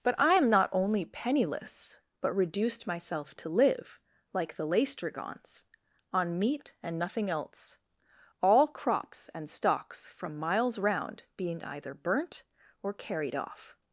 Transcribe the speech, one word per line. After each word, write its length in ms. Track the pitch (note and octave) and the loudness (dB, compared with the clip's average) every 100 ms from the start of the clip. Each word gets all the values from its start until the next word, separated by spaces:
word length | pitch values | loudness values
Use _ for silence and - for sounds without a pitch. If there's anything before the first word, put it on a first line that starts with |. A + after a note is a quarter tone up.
But 120 | B3 - | 0 2
I 160 | D4+ | 4
am 160 | F#4 B3+ | 6 6
not 200 | G#3 - | 6 4
only 320 | F#3 G3 G#3+ | 0 2 0
penniless, 920 | E3 - A#3 C#4+ E3 - - - - - _ _ | -2 -6 0 2 2 -2 -4 -6 -6 -10 _ _
but 140 | - | -2
reduced 520 | G3 F3 G3 A3+ - - | 2 0 2 -2 -2 -6
myself 480 | E3+ - D#3+ D3 - | -6 -4 -6 -6 -10
to 120 | D#3+ | -2
live, 520 | F3 C4+ - - - _ _ _ | 4 4 4 -8 -20 _ _ _
like 220 | F#3 E3 | -4 -4
the 120 | - D#3 | -4 0
Laestrygons, 1000 | F3+ C4 - E3+ - - - - - - _ _ _ _ | 2 2 -2 -6 -6 -10 -12 -8 -8 -8 _ _ _ _
on 260 | F#3 F3 E3+ | -2 0 0
meat 360 | G#3+ C#4+ - _ | 0 -2 -8 _
and 160 | E3 E3 | -8 -4
nothing 300 | F3+ - G3+ | -4 -2 -2
else; 500 | D#3+ - - - - _ _ _ _ _ _ | -4 -4 -6 -6 -10 _ _ _ _ _ _
all 240 | F#3 A3+ D4 | 6 8 6
crops 600 | - C4+ F#3+ - - - | 2 -2 -2 -2 -8 -8
and 160 | E3 D#3 | -8 -6
stocks 560 | - G3 C#3+ - - - | 0 2 2 -2 -12 -14
from 300 | - D#3 D3+ | -10 -10 -6
miles 400 | D#3+ G3 B3 A3 | 0 0 0 0
round 460 | G3+ F3 - - _ - | 0 0 -4 -10 _ -6
being 260 | F3 E3 | -6 -4
either 300 | - C#3+ C3 | -8 -10 -10
burnt 500 | C#3+ F3 A#3 F4 - _ _ _ _ | -6 0 0 0 -8 _ _ _ _
or 100 | G3+ | -8
carried 420 | G3+ - E3+ D3 | -8 -6 -4 -2
off. 420 | C#3 - - - - _ | -4 -8 -12 -20 -20 _